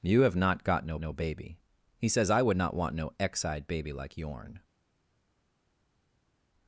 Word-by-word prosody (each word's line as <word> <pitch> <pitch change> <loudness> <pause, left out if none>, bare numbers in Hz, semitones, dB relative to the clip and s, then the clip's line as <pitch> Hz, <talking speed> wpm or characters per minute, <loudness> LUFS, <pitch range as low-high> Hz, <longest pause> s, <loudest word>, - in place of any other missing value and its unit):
You 105 +9 +6
have 130 -6 +5
not 95 0 +2
got - - +1
no 80 -1 -5
no 80 -1 -6
baby. 80 +3 -6 0.4
He 115 - +1
says 110 -1 +3
I 125 - +6
would 105 -6 +3
not 90 -2 0
want 85 -2 -2
no 80 -1 -4
X - - 0
eyed 75 -2 -4
baby 80 -3 -5
like 70 0 -11
yourn. 75 -6 -10
80 Hz, 170 wpm, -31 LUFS, 75-95 Hz, 0.4 s, You